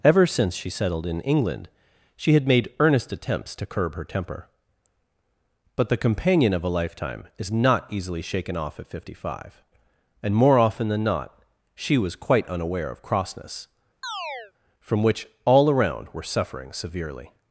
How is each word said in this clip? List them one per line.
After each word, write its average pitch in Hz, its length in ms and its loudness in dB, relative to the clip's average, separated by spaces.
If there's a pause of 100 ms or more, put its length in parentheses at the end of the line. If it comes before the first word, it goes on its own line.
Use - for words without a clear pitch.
Ever 175 220 6
since 98 300 0
she - 160 -8
settled 85 340 -2
in 85 160 -2
England, 101 480 -2 (480)
she - 160 0
had 143 160 4
made 123 320 4
earnest 147 320 4
attempts - 440 -6
to 101 100 -8
curb 85 300 -4
her 85 100 -8
temper. - 420 -8 (1300)
But 123 140 0
the 120 80 2
companion 123 560 4
of 85 100 -2
a 92 60 0
lifetime 82 580 -4 (100)
is 92 140 -6
not 113 400 2
easily 90 300 -6
shaken 90 340 -6
off 78 240 -6
at 85 80 -16
fifty - 260 -12
five, - 480 -12 (600)
and 104 120 -2
more 127 240 6
often 113 300 2
than 107 160 0
not 90 400 -4 (320)
she - 220 0
was 92 180 0
quite - 320 2
unaware 87 420 -4
of 58 120 -12
crossness, - 680 -6 (1120)
from 107 220 -4
which 110 260 0 (180)
all 139 240 6
around 90 400 -2
were 82 140 -12
suffering 67 480 -6
severely. 78 600 -10 (200)